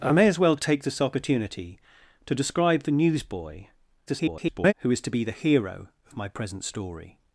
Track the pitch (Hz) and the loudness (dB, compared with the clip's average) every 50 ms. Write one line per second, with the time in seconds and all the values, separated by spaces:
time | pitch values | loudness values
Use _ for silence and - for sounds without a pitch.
0 | - - 147 175 214 214 175 165 185 165 156 143 - - 151 143 - 139 - - | 2 4 6 6 6 6 6 4 4 2 2 2 2 0 0 0 0 -6 -2 -2
1 | 143 127 - 131 - - 139 120 107 101 - - 87 87 92 _ _ _ _ _ | -2 -2 -2 -4 -2 0 0 0 0 -4 -8 -12 -14 -14 -16 _ _ _ _ _
2 | _ _ _ _ _ - 147 135 139 - - 170 170 170 165 151 - 160 143 143 | _ _ _ _ _ -4 -2 -2 -2 -2 0 2 2 2 2 2 0 0 2 4
3 | 165 170 156 143 - - 104 90 82 78 76 90 98 _ _ _ _ _ _ _ | 4 2 2 0 -4 -8 -10 -10 -10 -12 -14 -16 -20 _ _ _ _ _ _ _
4 | _ - 135 - 165 160 123 - - 165 - - - 190 208 _ - 127 123 - | _ -8 -4 -2 -2 -4 -4 -4 -6 -6 -4 2 2 2 2 _ 0 0 0 0
5 | - 120 113 120 113 110 104 - - 156 147 131 104 92 92 92 92 - _ _ | 0 -2 -2 -2 -2 -2 -6 -2 2 4 4 4 2 0 -8 -12 -16 -18 _ _
6 | _ _ - 113 104 98 _ - 113 101 95 95 - - - 107 98 90 85 80 | _ _ -12 -10 -10 -10 _ -8 -8 -8 -8 -10 -10 -10 -8 -8 -8 -8 -10 -12
7 | 85 87 _ _ _ _ | -16 -18 _ _ _ _